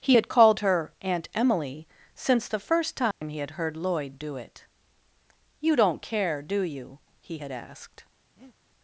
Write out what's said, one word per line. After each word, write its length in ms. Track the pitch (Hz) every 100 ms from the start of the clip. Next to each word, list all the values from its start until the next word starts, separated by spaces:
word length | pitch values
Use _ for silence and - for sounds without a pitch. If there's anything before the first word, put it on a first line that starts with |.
He 140 | - 247
had 120 | -
called 340 | - 220 214
her 320 | 208 175 156 _
Aunt 280 | 185 175 -
Emily 540 | - 254 185 143 131 160 _ - -
since 320 | - 247 -
the 140 | 208
first 360 | - 339 320 -
time 320 | 240 - 151
he 100 | 151
had 120 | 143
heard 240 | 147 165 156
Lloyd 420 | 185 170 143 135
do 180 | 151 135
it. 280 | 110 - - _ _ _ _ _ _ _ _ _
"You 160 | 320 277
don't 260 | 196 -
care, 400 | - 214 185 147
do 200 | 151 202
you?" 380 | 180 139 123 139 _ _
he 200 | - 160
had 140 | 143
asked. 540 | 127 113 135 - - - _ _ 185 262 _ _ _